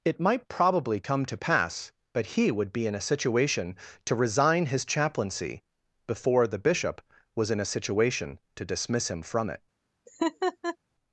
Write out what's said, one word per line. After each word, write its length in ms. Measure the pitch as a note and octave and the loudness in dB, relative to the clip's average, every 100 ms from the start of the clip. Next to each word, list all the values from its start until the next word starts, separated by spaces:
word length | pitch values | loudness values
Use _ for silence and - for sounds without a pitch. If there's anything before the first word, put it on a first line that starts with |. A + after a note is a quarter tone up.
It 160 | E3 D3+ | 0 0
might 280 | F3 A#3+ - | 0 0 -4
probably 520 | - F3+ F#3 B2 G#2 | 2 2 2 0 -2
come 260 | - C#3 C3 | 0 -2 -2
to 100 | A2 | -6
pass 540 | - D3+ E2+ - - _ _ | 0 2 2 -6 -14 _ _
but 120 | B2 | -4
he 260 | G#2+ - A#3 | -2 0 0
would 220 | G#2+ G2+ | 0 -2
be 140 | A#2 A2+ | -2 -2
in 80 | |
a 60 | G2+ | -2
situation 760 | - C#3+ C3 A2+ D3 - F2 G2 - - | -2 0 2 2 2 0 -4 -10 -18 -14
to 100 | - | -2
resign 500 | A#2 A#2+ G2+ D3 E3+ | 0 2 4 4 4
his 200 | D#3 C3 | 0 -2
chaplaincy 760 | - D3+ D3+ - G2+ - D#2+ A#1+ _ _ _ _ - | -2 -2 0 -2 -4 -4 -6 -8 _ _ _ _ -8
before 400 | A#2 C3+ B2 A#2 | -2 4 4 4
the 120 | G2+ | 4
bishop 420 | D3+ F3 F2 D2+ _ _ _ | 2 2 0 -4 _ _ _
was 160 | - G#2+ | -2 0
in 80 | G#2+ | 0
a 60 | |
situation 760 | G2+ A2 - G2+ A#2+ B2+ D2 C#2 _ | 0 -4 0 2 2 2 -6 -10 _
to 100 | - | -12
dismiss 440 | F2+ F#2 - A#2+ - | -6 -6 -2 -2 -2
him 120 | E2+ | -6
from 280 | E2 A#2 G#2+ | -2 -2 -2
it. 120 | C2 _ _ _ _ - - D#4+ D#4+ F#4 F4+ F4 E4+ _ _ _ | -8 _ _ _ _ -20 -4 -4 0 -4 -2 -8 -8 _ _ _